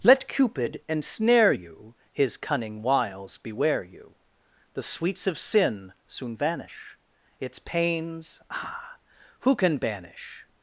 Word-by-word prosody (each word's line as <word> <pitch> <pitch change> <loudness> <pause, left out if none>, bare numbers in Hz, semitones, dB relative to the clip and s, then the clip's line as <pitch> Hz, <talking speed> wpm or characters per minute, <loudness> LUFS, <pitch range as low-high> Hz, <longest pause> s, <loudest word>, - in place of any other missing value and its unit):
Let 265 +2 +6
Cupid 215 - -2
ensnare 220 +8 +4
you 90 +7 -8 0.2
His 135 -4 +1
cunning 110 -7 -6
wiles 100 -7 -1
beware 115 +6 -3
you, 90 0 -22 0.6
The - - -6
sweets 180 +3 +4
of 180 -5 -1
sin 100 - +5
soon 120 -4 -6
vanish 160 +6 -6 0.4
Its - - -5
pains, 165 -1 -3
ah! 485 0 -10 0.4
who 270 0 +2
can 175 -6 +1
banish." 100 -8 -9
155 Hz, 120 wpm, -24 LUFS, -, 0.6 s, Let